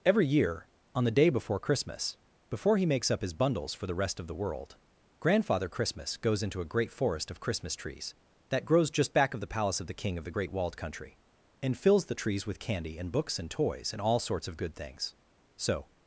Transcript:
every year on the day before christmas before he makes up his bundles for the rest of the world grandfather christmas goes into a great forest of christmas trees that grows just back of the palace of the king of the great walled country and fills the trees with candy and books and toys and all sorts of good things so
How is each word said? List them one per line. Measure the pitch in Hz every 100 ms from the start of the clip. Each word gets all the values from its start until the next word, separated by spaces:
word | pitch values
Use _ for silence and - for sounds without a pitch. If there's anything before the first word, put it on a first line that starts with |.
every | 175 214
year | 143 147 90 82 - _ _
on | 127
the | 120 113
day | 165
before | 120 - 98
christmas | - 139 - - - - _ _ _
before | - 196 214
he | 175
makes | 135 -
up | 113
his | 95
bundles | 80 135 101 71
for | -
the | 92
rest | 87 95 -
of |
the | 82
world | 82 98 73 69 - _ _ _ _
grandfather | 151 214 214 95 90
christmas | - 110 - 73 -
goes | 113 107
into | 101 92
a | 82
great | 113 117
forest | - 127 78 -
of | -
christmas | - 110 85
trees | - - - - - _ _ _
that | 131
grows | - 165 156
just | - 139
back | 151 135
of | 113
the | 98
palace | 113 101 -
of |
the | 90
king | 92 104 87
of |
the | 78
great | 92 92
walled | 92 87 -
country | 82 - 69 _ _ _ _ _
and | 135 123
fills | 190 202
the | -
trees | 120 110 101 107
with | 95
candy | - 95 80 80
and | 90
books | 127 - -
and | 85
toys | - 135 67 -
and | -
all | 104 117
sorts | - 92 -
of | 80
good | 85 -
things | 71 65 - _ _ _ _ -
so | - 80 - _